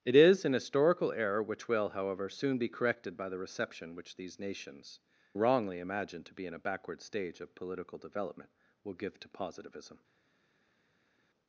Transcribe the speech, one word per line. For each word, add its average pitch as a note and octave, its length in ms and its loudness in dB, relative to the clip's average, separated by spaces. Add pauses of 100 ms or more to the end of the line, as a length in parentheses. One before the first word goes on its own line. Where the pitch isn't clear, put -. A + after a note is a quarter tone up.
It B2 120 2
is F3 300 12
an C#3+ 80 2
historical D3+ 580 2
error G#2+ 320 0
which G#2 240 -6
will, G#2+ 220 2
however, G2 380 -4
soon C3+ 300 -2
be A#2 100 0
corrected A#2 480 -2
by F#2+ 140 -8
the F#2 80 -6
reception F2+ 560 -8
which E2+ 220 -14
these F2+ 240 -12
nations, F#2 600 -10 (320)
wrongly G#2 480 2
imagined F2+ 460 -6
to - 80 -20
be F#2+ 120 -10
in E2+ 80 -10
a D#2 60 -12
backward F2+ 420 -8
stage F#2 380 -8
of - 160 -14
political F2+ 420 -10
development, E2 540 -8 (320)
will G2+ 100 -10
give F#2+ 240 -8
to - 100 -20
Positivism. D2+ 680 -12 (1500)